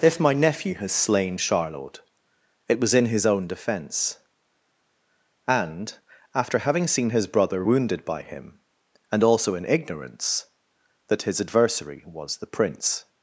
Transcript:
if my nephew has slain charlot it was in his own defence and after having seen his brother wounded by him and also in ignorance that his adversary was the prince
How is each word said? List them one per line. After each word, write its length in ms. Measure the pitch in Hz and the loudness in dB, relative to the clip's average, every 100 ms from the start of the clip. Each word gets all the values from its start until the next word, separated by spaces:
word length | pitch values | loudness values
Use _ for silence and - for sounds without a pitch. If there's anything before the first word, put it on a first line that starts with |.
if 180 | 160 160 | 4 4
my 140 | 151 | 2
nephew 400 | 139 156 147 98 | 4 2 2 -6
has 160 | 90 98 | -6 -4
slain 460 | - - 101 92 90 | -2 2 2 2 -2
charlot 640 | - 95 80 73 67 - _ _ _ _ _ _ - | 0 0 0 -8 -12 -16 _ _ _ _ _ _ -4
it 120 | 120 | 0
was 160 | 117 | 4
in 100 | 120 | 4
his 180 | 120 113 | 2 2
own 220 | 107 101 | 2 0
defence 720 | 87 95 - 98 73 - - - _ _ _ _ _ _ _ _ _ _ _ _ - | -2 -6 -6 -6 -6 -6 -6 -8 _ _ _ _ _ _ _ _ _ _ _ _ -2
and 500 | 127 85 82 107 - _ - _ | 0 0 -6 -10 -12 _ -20 _
after 240 | 135 123 120 | -4 0 0
having 300 | 143 160 170 | 0 0 0
seen 220 | - 120 | 0 0
his 140 | 117 | 0
brother 400 | 98 107 95 95 | 2 2 2 0
wounded 400 | 92 131 117 87 | 2 2 2 -4
by 200 | - 78 | -4 -8
him 380 | - 69 64 _ _ _ _ _ _ | -8 -14 -14 _ _ _ _ _ _
and 100 | 107 | 4
also 320 | 113 113 - | 6 6 2
in 120 | 90 90 | -2 0
ignorance 800 | 160 147 78 64 - - - - _ _ _ _ _ _ | 0 0 -10 -12 -8 -6 -6 -8 _ _ _ _ _ _
that 140 | 104 | -2
his 160 | - 95 | -2 -4
adversary 640 | 90 113 117 - 73 71 80 | 0 2 2 0 -8 -16 -16
was 320 | 80 73 - | -14 -10 -10
the 80 | - | -10
prince 580 | - 101 67 - - - _ | -2 -2 0 -6 -6 -10 _